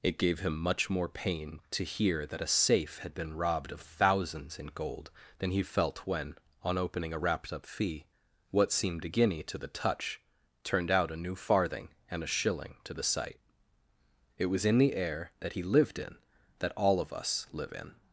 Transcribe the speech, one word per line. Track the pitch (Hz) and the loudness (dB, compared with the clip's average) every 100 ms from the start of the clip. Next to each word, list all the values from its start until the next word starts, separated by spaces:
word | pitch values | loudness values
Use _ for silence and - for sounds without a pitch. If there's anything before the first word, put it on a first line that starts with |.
It | 92 85 | 0 2
gave | 90 80 | 2 2
him | 92 78 | 0 0
much | 85 - - | 0 0 0
more | 95 87 | 0 -2
pain | - 101 82 76 80 _ | -2 -4 -4 -6 -12 _
to | - | -6
hear | 90 - 101 82 | -6 0 2 2
that | 73 - | -4 -6
a | - | -2
safe | - - 110 73 - | 2 4 4 2 -10
had | 85 | -10
been | 73 80 | -8 -8
robbed | 80 85 80 73 | -2 0 0 -4
of | - | -12
thousands | - - 98 98 85 78 73 - | -14 4 4 6 0 -6 -10 -10
in | 76 | -10
gold | - 78 67 - - - - | -6 -6 -6 -12 -20 -20 -4
than | 92 | 0
he | 95 | 2
felt | 92 - 80 - - | 2 2 2 0 -2
when, | 87 73 - _ _ | -2 -2 -10 _ _
on | 90 92 | -2 0
opening | 90 90 82 | 0 -2 -4
a | 80 | 0
wrapped | 85 80 - | 0 0 -4
up | 76 - | -10 -10
fee, | - 101 78 - _ _ _ _ | -4 -2 -2 -12 _ _ _ _
what | 98 101 | 2 4
seemed | - 95 85 | 2 -2 -4
a | 82 | -2
guinea | 113 117 80 | 2 2 2
to | - - | -6 -8
the | - | -10
touch | - 104 - - - _ _ _ _ | -2 -2 -2 -6 -10 _ _ _ _
turned | - 95 87 | -2 -2 4
out | 95 82 | 2 2
a | 80 | -4
new | 87 | -6
farthing | 92 - 101 85 - - _ _ | -8 4 4 4 -4 -10 _ _
and | 87 | -6
a | 80 | -4
shilling | - 110 82 - - | 0 0 -2 -6 -14
to | - | -12
the | - | -4
sight. | - 139 120 - _ _ _ _ _ _ _ _ _ _ | -2 -2 -4 -10 _ _ _ _ _ _ _ _ _ _
It | 92 | 0
was | 95 104 | 2 4
in | 117 | 6
the | 139 | 6
air | - 87 78 85 _ | 4 -2 -4 -8 _
that | 98 | -6
he | - | -4
lived | 90 131 151 - | 4 4 4 -2
in | - - _ _ _ _ | -10 -12 _ _ _ _
that | 90 - | -4 2
all | 98 92 | 4 4
of | 78 | 2
us | - - - - | -4 -4 -6 -6
live | 76 71 | -8 -8
in. | 50 50 - _ | -8 -12 -18 _